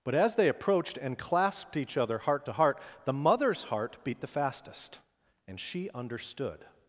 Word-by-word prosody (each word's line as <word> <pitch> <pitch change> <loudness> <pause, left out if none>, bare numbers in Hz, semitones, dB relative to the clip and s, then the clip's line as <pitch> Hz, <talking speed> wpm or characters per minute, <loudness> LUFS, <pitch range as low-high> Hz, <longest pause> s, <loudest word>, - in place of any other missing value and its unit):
But 130 +2 -2
as 225 +8 +5
they 220 - +6
approached 190 -8 +2
and 130 -1 -5
clasped 195 -1 +1
each 140 -3 -3
other 115 -1 +1
heart 145 +2 +1
to 125 - -6
heart, 155 -3 +4 0.2
the 130 - +1
mother's 160 - +4
heart - - -4
beat - - -5
the - - -6
fastest, 140 -2 -4 0.5
and 95 -1 -13
she 180 - -5
understood. 120 -2 -7
145 Hz, 175 wpm, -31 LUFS, 125-180 Hz, 0.5 s, they